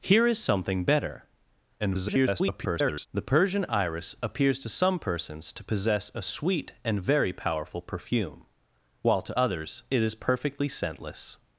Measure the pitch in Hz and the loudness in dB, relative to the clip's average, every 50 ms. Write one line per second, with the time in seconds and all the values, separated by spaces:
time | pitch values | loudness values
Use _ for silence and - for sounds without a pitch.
0 | - - 190 220 233 240 233 - - - 107 95 90 - 95 95 90 135 147 147 | 4 6 4 6 6 4 2 2 2 2 2 2 2 0 0 0 2 2 2 2
1 | 101 76 64 55 - _ _ _ _ _ _ _ _ _ _ _ 107 98 95 92 | 0 -4 -8 -10 -16 _ _ _ _ _ _ _ _ _ _ _ -2 0 0 0
2 | 92 101 - 131 131 120 98 - - 95 92 - - - 85 - 143 135 76 73 | 0 2 2 4 4 4 2 0 0 -2 -2 -2 -2 -2 0 0 0 -2 -2 -4
3 | - _ - 101 - - 131 156 185 190 180 101 - - 117 104 95 85 80 82 | -8 _ -6 -6 -2 2 2 4 4 2 0 -2 -2 0 0 0 0 0 -2 -4
4 | 82 - - - - 107 - - 139 139 131 - - 113 - - 180 190 185 170 | -6 -6 -6 -6 -6 -6 0 2 2 2 2 0 -2 -2 0 2 2 2 2 0
5 | - 101 87 85 - - 78 78 - - - - - - 110 101 95 110 107 101 | -2 -2 -2 -2 -4 -6 -8 -8 -8 -8 -8 -10 -4 -2 -2 0 2 2 2 0
6 | - - - 113 98 - - - 139 175 196 156 - - - - _ 117 107 101 | 0 -4 -6 -6 -6 -4 -4 -2 0 0 0 -2 -4 -8 -16 -6 _ -2 -2 0
7 | 90 107 143 147 120 92 85 - - 90 80 78 76 - - - - - - 90 | 2 2 2 2 2 0 -2 -2 -2 0 0 0 -4 -4 -8 -10 -6 -6 -8 -8
8 | - - 123 117 98 76 - - - _ _ _ _ _ _ _ _ _ _ _ | -2 0 0 0 0 -2 -6 -14 -20 _ _ _ _ _ _ _ _ _ _ _
9 | - 120 107 95 - - - 123 127 117 92 80 80 - - - - _ 139 120 | 2 4 4 4 0 -2 0 0 2 2 0 -2 -4 -6 -8 -12 -4 _ 0 2
10 | 113 110 - - - - 127 127 - 143 - - 143 139 - - 95 80 80 - | 2 0 -2 -2 0 0 0 0 0 -6 -2 -2 -2 -2 0 -2 -2 -4 -4 -6
11 | 78 76 - - - - - - _ _ _ | -10 -8 -8 -8 -8 -8 -10 -14 _ _ _